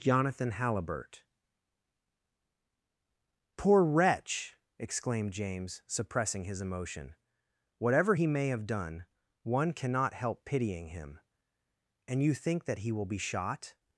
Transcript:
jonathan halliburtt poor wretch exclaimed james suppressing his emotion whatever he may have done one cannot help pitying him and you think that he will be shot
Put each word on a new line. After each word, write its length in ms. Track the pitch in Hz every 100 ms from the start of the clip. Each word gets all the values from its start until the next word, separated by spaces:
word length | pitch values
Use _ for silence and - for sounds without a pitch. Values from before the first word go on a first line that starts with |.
jonathan 480 | 135 127 135 - 123
halliburtt 680 | 101 123 104 85 76 - - _ _ _ _ _ _ _ _ _ _ _ _ _ _ _ _ _ _ _ _ _ _ _
poor 280 | - 196 202
wretch 760 | 165 151 180 135 - - - _ _ _
exclaimed 520 | 117 - 123 113 104
james 520 | 95 98 92 92 -
suppressing 600 | - - 110 131 110 101
his 140 | 90 95
emotion 560 | 95 90 87 80 67 - _ _ _ _ _ _
whatever 380 | 117 135 196
he 120 | 185
may 220 | 170 143 139
have 180 | 123
done 420 | 107 107 85 82 87 _ _ _
one 300 | 113 123 165
cannot 420 | - 127 127 131
help 300 | - 123 104
pitying 460 | - 139 113 87 82
him 280 | 85 73 71 _ _ _ _ _ _ _ _ -
and 160 | 131
you 100 | 147
think 320 | 139 165 170
that 140 | - 107
he 140 | 110
will 140 | 107 95
be 120 | 101
shot 560 | - 101 92 147 - _ _